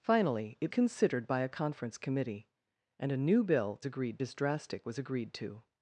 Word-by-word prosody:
Finally 135 - +3
it 160 - -2
considered 210 - +3
by 130 -1 +2
a 130 - 0
conference 145 -5 -4
committee, 120 -6 -3 0.5
and 135 +1 -1
a 135 - +1
new 185 - +6
bill 105 - +2
agreed 130 -4 -4
as 130 -1 -4
drastic 145 -3 -2
was 115 +2 -7
agreed 130 -4 -4
to. 105 +1 -9
130 Hz, 175 wpm, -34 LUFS, 115-150 Hz, 0.5 s, new